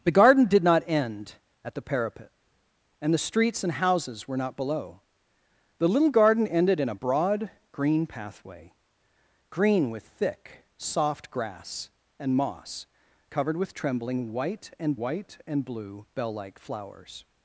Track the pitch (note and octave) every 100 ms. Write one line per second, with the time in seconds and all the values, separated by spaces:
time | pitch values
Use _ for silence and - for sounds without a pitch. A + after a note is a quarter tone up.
0 | - F#3 A3+ C4+ A3+ G3 F3 E3 E3+ D#3
1 | B2 G#2 G#2 - _ _ A#2+ - - C3+
2 | A2+ - A#2 _ _ _ _ _ _ _
3 | D3+ E3 - A3+ A3+ A3 F#3 B2+ F#3 F3+
4 | C3+ G#2+ - C3 C3 - C3+ D3+ F#2 F#2
5 | _ _ _ _ _ _ _ _ E3+ A#3
6 | D#4 A#3 G#3+ A3+ A3 E3 F3+ F3 C3 G#2
7 | B2+ C#3 F#3 G#3 G#3 _ _ - C#3+ D#3
8 | D#3+ B2+ G#2 - - F2 F2 _ _ _
9 | _ _ _ _ _ D#3+ G#3 G#3 B2+ A2
10 | _ _ F3+ - - - _ _ - E3+
11 | D3+ D3+ - C3 A2 E2+ - - - _
12 | _ _ C3+ C3 C3+ E2+ - - - _
13 | _ _ _ D3 C#3 D#3+ F#3+ - C#3+ B2
14 | A#2 B2+ A#2 A#2 D3 G#3+ - - D#3 B2
15 | A#2+ F3 G3+ - - D3 B2+ A2+ G2+ G2+
16 | G#2 - A#2 G#2+ G2 - - A2+ G2+ F#2+
17 | F2+ - _ _